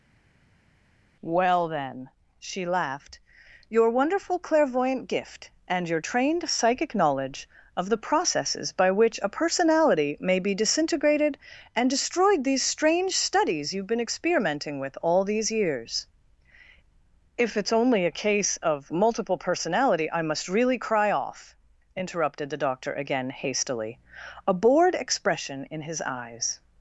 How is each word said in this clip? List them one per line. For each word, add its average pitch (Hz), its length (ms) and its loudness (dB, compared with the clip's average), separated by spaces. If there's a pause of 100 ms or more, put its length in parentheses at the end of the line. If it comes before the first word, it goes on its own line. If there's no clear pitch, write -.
(1200)
"Well, 175 460 2
then," 131 440 -8 (280)
she - 260 -8
laughed, 165 540 -4 (500)
"your 226 220 4
wonderful 339 480 0
clairvoyant 254 720 0
gift - 420 -6 (160)
and 180 220 -2
your 165 120 0
trained 285 480 0
psychic 254 480 0
knowledge 139 540 0 (260)
of 185 140 -4
the 220 80 2
processes 220 760 -2
by 185 180 4
which 220 320 2
a 202 60 -4
personality 311 920 2
may 185 200 2
be 202 120 0
disintegrated 294 840 2 (360)
and 247 140 2
destroyed 339 560 2
these 269 180 0
strange 349 540 0
studies 170 560 0
you've 196 140 -6
been 233 180 -2
experimenting 160 760 -2
with 135 220 -8
all 180 240 4
these 214 260 -2
years" 160 560 -2 (1300)
"If 233 180 0
it's 208 160 -2
only 226 320 4
a - 160 -2
case 208 380 0
of 151 320 -2
multiple 196 480 0
personality 180 760 0
I 170 80 -2
must 156 280 -4
really 247 280 2
cry 208 340 0
off," 127 460 -6 (400)
interrupted 160 540 -4
the 147 100 -6
doctor 139 320 -4
again 135 380 -4
hastily, 120 680 -6 (460)
a 196 60 2
bored 277 420 6
expression - 760 -4
in 156 100 -8
his - 220 -8
eyes. 117 580 -6 (200)